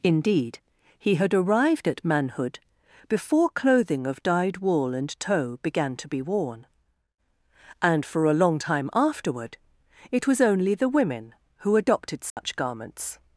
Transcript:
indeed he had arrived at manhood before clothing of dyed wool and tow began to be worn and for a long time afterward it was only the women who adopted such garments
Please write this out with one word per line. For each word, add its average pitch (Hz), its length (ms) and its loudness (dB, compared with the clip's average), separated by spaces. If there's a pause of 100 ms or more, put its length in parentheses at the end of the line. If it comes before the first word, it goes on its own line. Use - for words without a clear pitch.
indeed 160 560 2 (380)
he 202 180 0
had 185 180 0
arrived 214 540 2
at - 180 -4
manhood 139 540 -2 (500)
before 311 400 2
clothing 208 580 2
of 135 160 -6
dyed 180 360 0
wool 160 340 0
and 131 260 -6
tow 139 440 -2
began 143 340 -2
to - 100 -16
be 139 140 -4
worn 135 460 -6 (1120)
and 160 240 2
for 160 200 0
a 151 80 4
long 160 260 2
time 143 360 -2
afterward 160 640 -2 (540)
it 247 160 0
was 269 140 2
only 196 340 4
the 254 140 0
women 135 440 0 (260)
who 208 160 0
adopted - 480 0
such - 320 -10
garments 123 640 -8 (180)